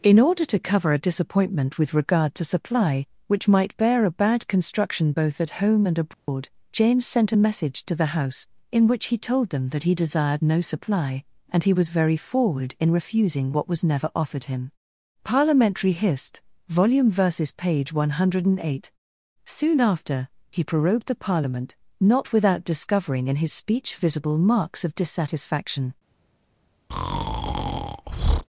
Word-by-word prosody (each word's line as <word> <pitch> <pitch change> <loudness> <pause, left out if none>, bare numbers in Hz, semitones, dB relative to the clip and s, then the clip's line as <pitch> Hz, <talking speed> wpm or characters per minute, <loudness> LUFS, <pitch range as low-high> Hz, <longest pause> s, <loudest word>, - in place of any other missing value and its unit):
In 205 +1 +9
order 330 +6 +4
to 225 -8 +1
cover 185 -5 0
a 145 -1 0
disappointment 175 -4 0
with 155 -3 -1
regard 155 0 +1
to 170 - -2
supply, 165 - +1 0.2
which 205 +1 -1
might 195 -1 +3
bear 235 +1 +3
a 195 - +2
bad 210 +7 0
construction 180 -3 +1
both 155 +1 -1
at 165 0 -4
home 210 +1 +3
and 170 -3 -1
abroad, 145 -4 -6 0.2
James 245 +3 +3
sent 230 -3 +2
a - - +4
message 205 -9 +1
to 175 - -1
the 160 -2 -1
house,[] 140 -6 0 0.3
in 230 -1 +5
which 245 -1 +1
he 235 - -1
told 245 +1 -1
them 130 -4 -4
that 150 +1 -4
he 180 +1 +3
desired 155 -3 +1
no 160 +2 +2
supply; 155 -5 -2 0.2
and 175 -1 +1
he 195 - +3
was 175 -2 +1
very 160 -1 +2
forward 155 - -2
in 165 +1 +3
refusing 170 -6 0
what 150 0 -2
was 175 -1 0
never 155 -1 0
offered 145 -4 -3
him. 130 0 -7 0.5
Parliamentary 245 -7 +3
Hist. 170 -6 -2 0.2
volume 220 +9 +3
versus 180 -6 +1
page 160 -5 -2
one 150 -1 -1
hundred 185 0 +1 0.2
eight. 145 -4 -5 0.5
Soon 305 -1 +2
after, 150 - 0 0.2
he 170 -3 -3
prorogued 170 +10 0
the 255 - -2
parliament, 140 - -4 0.2
not 240 +7 +3
without 205 -5 +3
discovering 155 -6 0
in 135 - 0
his 160 +1 +2
speech 235 +5 0
visible 155 -3 -1
marks 190 -1 +2
of 160 -4 -4
dissatisfaction. 150 -6 -1
170 Hz, 155 wpm, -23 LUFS, 150-210 Hz, 0.5 s, In